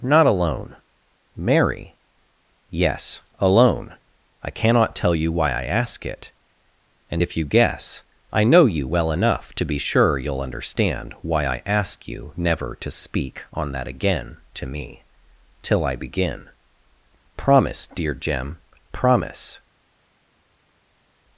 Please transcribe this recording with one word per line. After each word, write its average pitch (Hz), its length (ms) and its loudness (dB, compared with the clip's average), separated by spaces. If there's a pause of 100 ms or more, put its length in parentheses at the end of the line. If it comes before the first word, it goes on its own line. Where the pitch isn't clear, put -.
"Not 147 220 6
alone, 85 520 2 (580)
Mary!" 87 600 0 (760)
"Yes, - 500 0 (160)
alone! 98 600 2 (440)
I - 80 -8
cannot 113 460 2
tell 87 180 2
you 82 180 0
why 80 220 0
I 62 120 -4
ask 104 420 -4
it. - 260 -10 (800)
And 85 120 0
if 85 160 0
you 80 80 0
guess, - 600 0 (280)
I 110 120 2
know 151 220 8
you 82 200 0
well 82 260 0
enough 95 440 -2
to - 100 -2
be 71 140 -2
sure 90 400 2
you'll 67 240 -4
understand 62 800 -2
why 78 240 0
I 64 180 -4
ask 104 420 -2
you 57 300 -10
never 82 400 0
to - 140 -6
speak - 640 -4
on 76 180 -4
that 64 160 -6
again 67 480 -4 (160)
to - 140 -8
me, 67 400 -10 (560)
till 95 200 2
I 67 140 0
begin. 71 540 -6 (880)
Promise, 120 480 4
dear 76 260 -4
Jem, 69 480 -4 (320)
promise!" - 680 0 (1800)